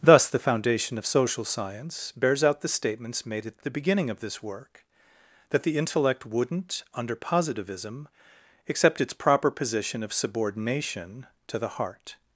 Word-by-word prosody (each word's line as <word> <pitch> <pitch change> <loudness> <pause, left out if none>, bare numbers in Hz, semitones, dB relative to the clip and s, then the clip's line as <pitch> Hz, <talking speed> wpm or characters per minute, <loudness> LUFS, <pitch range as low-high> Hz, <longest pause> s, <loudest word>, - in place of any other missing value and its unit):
Thus 160 -5 +11
the - - 0
foundation 115 -2 +1
of 110 - -7
social 125 -4 +3
science 105 +8 -5
bears 140 +3 +3
out 145 -1 +4
the - - -3
statements 120 -5 -1
made 110 -1 -6
at 110 - -13
the 145 - -4
beginning 180 +3 0
of 110 - -7
this 110 -3 -7
work, 100 -2 -13 0.7
that - - +3
the 160 -2 -1
intellect 145 -4 +1
wouldn't, 170 - -3
under 120 -1 -4
Positivism, 110 - -3 0.6
accept - - +4
its - - -1
proper 140 0 +4
position 115 -4 -3
of 110 -1 -7
subordination 115 0 -2 0.2
to - - -4
the - - -3
heart. - - -8
120 Hz, 155 wpm, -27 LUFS, 110-145 Hz, 0.7 s, Thus